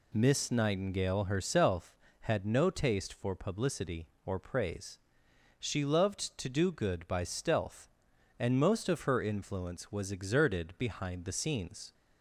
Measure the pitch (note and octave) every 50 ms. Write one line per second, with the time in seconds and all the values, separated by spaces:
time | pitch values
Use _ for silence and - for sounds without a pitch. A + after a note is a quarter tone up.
0 | _ _ - G#2+ A2+ C3+ C#3+ - - - B2+ A#2 A2 G#2+ G2+ F#2 F#2+ F#2+ F#2 G2
1 | F#2 F#2 F#2 G#2 G#2 F2+ G#2 F#2+ - - - F3 E3+ B2+ F#2+ E2 - - _ _
2 | _ - _ _ - - A2 G2+ F#2+ G#2 A2 C3 E3 F#3+ - - - B2+ G#2 F#2+
3 | - - - - - G2+ F#2 - - G#2 F2 G2+ B2 C#3 - - F#2+ E2 F2 E2
4 | D#2+ _ _ _ _ - F#2+ F#2 - - - C3 G#2 E2+ - - - - - _
5 | _ _ _ _ _ _ _ _ _ _ _ _ - - - D3+ C#3+ C#3 D3 E3
6 | F#3 G#3 G3+ - - - _ - - C3+ B2+ D3 E3+ F#3+ E3 - A2+ G2 F2+ E2
7 | - - F#2+ F2+ F2 - - - - E3 D#3 A#2 F2 A#2+ - - - _ _ _
8 | _ _ _ _ _ _ _ - B2 A#2+ B2+ C3 D3 F#3 A3+ A3 - - E3+ -
9 | - C#3+ C3 A2 E2 G#2+ G#2 G2+ F#2 - G2+ F#2 F2+ F2 F2+ - - - G#2 G2+
10 | G2 F#2+ G2+ F#2 G2 F#2+ A2+ C#3 D#3+ C3+ G2 F2 E2 E2 F#2 _ C3 A#2 - -
11 | F#2+ F2+ F2+ F2+ F2 F2 E2 - - D#3 D3+ A2 F2 - - - - - _ _
12 | _ _ _ _